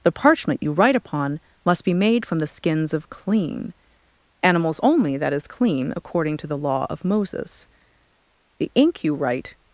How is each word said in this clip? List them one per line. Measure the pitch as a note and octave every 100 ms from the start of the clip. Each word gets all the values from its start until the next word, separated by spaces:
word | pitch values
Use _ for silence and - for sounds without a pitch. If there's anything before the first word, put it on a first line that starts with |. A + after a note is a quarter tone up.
The | F3
parchment | - C#4+ D#4+ - -
you | D3+
write | D3+ A#3
upon | B3 - D3 C#3 D3+ _ _
must | F3 F3+
be | -
made | F3+ G#3 A#3
from | - E3
the | D3+
skins | - E3 D#3 D#3
of | D#3 -
"clean" | - - A3 E3 - - - _ _ _ _ _ _
animals | F#3 F3 D#3+ D#3
only | B3+ E4 D#3+ C#3
that | C#3
is | C#3+ -
clean | - B3 C#3 B2+
according | - - F3 D3+ D3+
to | D3+
the | C#3+
Law | D3 C3 C3+
of | D#3
Moses. | F#3 G#3+ G3 - - - - _ _ _ _ _ _ _ _ _
'The | - -
ink | D#4 -
you | D#3
write | C#3 C3+ B2+ - - _